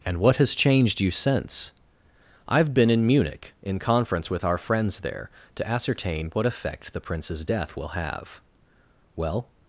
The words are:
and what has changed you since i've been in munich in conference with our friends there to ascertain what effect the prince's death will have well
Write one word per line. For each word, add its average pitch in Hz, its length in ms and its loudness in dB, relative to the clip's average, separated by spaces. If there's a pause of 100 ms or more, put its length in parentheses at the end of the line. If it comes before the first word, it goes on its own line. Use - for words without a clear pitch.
and 87 140 -2
what 120 180 6
has - 180 2
changed 131 440 4
you 95 120 2
since - 600 -2 (760)
i've 147 260 2
been 120 160 6
in 117 160 4
munich 120 560 0
in 95 160 -4
conference 113 540 0
with 90 120 -4
our 87 140 0
friends 110 440 -2
there - 280 -8 (240)
to - 140 -6
ascertain 90 640 -4
what - 160 -2
effect - 460 -8
the 85 80 -8
prince's 80 440 -6
death 87 320 -4
will 73 140 -8
have - 500 -8 (760)
well 82 360 -4 (180)